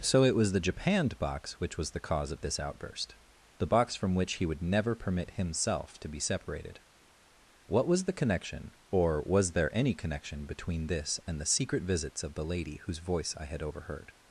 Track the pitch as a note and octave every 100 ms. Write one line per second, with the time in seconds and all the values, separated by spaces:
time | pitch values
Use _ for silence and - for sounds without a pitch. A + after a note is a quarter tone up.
0 | - C3 C3 A#2 G#2 F#2+ F2+ - F3 G3
1 | C#3 - D2 C#2+ - - F2 - D#2 -
2 | - D#2 C#2+ C#2 D2 - C#2+ - - -
3 | - - - - - _ F2 A2+ A#2+ -
4 | G2 F#2 F#2 - E2+ D#2 F2 G2+ A2 A2+
5 | - F#2 - - F2 D#2+ - D#2+ - -
6 | D2+ D2+ - F#2+ - D#2 F2 F2+ _ _
7 | _ _ _ - - - - G#2 C3+ F3+
8 | F#3 - C3 F2 - C#2+ - - - F#2+
9 | E2+ D2+ - F#2+ F#2 E2+ D#2 G#2+ C#3 G2
10 | E2+ D2 - D2 C#2+ - - E2 D#2 E2
11 | C#2+ - - D2+ D2 - C3+ C#3 F2+ F2+
12 | D2+ - D#2+ D2 D#2 F2 D#2+ D2 - D#2+
13 | F2 F2 D2+ - D#2 D#2 D2+ D#2 D#2 D2
14 | - - _